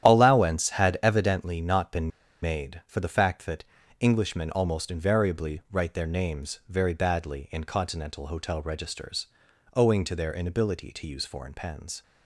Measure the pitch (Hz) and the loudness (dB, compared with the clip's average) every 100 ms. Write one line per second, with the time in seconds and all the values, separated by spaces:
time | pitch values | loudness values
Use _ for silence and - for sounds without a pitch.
0 | 113 113 123 135 85 82 - - 95 90 | 10 10 10 8 4 2 -2 2 2 4
1 | 110 107 101 95 87 85 85 92 90 87 | 2 4 2 0 -2 -6 0 0 0 -4
2 | 80 - _ _ 85 78 69 90 _ - | -4 -6 _ _ -4 -4 -6 -14 _ -6
3 | 87 - 95 - - 80 - _ _ _ | -2 2 0 0 -10 -10 -12 _ _ _
4 | 120 113 98 85 80 95 87 80 - 85 | 2 2 0 -4 -4 -2 -2 -2 -6 -4
5 | 95 110 101 80 78 76 _ 95 85 - | 0 2 2 -2 -6 -8 _ -4 -2 -4
6 | 82 87 90 73 69 - - 95 92 82 | -4 -2 -2 -6 -10 -12 -6 -2 -2 0
7 | 90 85 78 69 69 78 80 101 92 82 | 0 0 -4 -10 -8 -10 -4 -4 -4 -6
8 | 76 - 71 82 - 80 78 78 82 - | -8 -10 -8 -8 -6 -6 -6 -8 -10 -12
9 | - - - _ _ _ _ 127 117 104 | -10 -10 -10 _ _ _ _ 2 4 4
10 | 85 85 80 90 87 87 107 - - - | 0 -4 -4 -4 -4 -2 -2 -4 -10 -12
11 | 80 67 - 71 65 - 87 76 - - | -12 -10 -10 -10 -12 -10 -10 -10 -12 -14
12 | _ _ | _ _